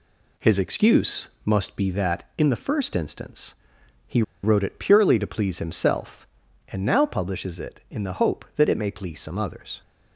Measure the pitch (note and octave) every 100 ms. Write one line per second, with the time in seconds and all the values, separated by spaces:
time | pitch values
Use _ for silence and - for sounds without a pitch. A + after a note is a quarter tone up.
0 | _ _ _ _ - G2+ F#2+ - G#3+ E3
1 | F#2+ - - _ - G#2 - - G2 F#2
2 | F#2 F2 - - D3+ A#2+ - D4+ - -
3 | D2+ - - - - - _ _ _ _
4 | _ B2 A2 _ G2+ G#2 G2 - - G3+
5 | G3 A2+ F#2+ - G2 F2 E2 - D3+ -
6 | - - - _ _ _ _ F#2+ G2+ F3
7 | G3 G#2+ F2+ F#2 F#2 F2 C#2 - _ A#2+
8 | G2 F#2+ A#2+ - - - D#3 - G#2 -
9 | F#2 D#2 - F#2 G2 - - - _ _
10 | _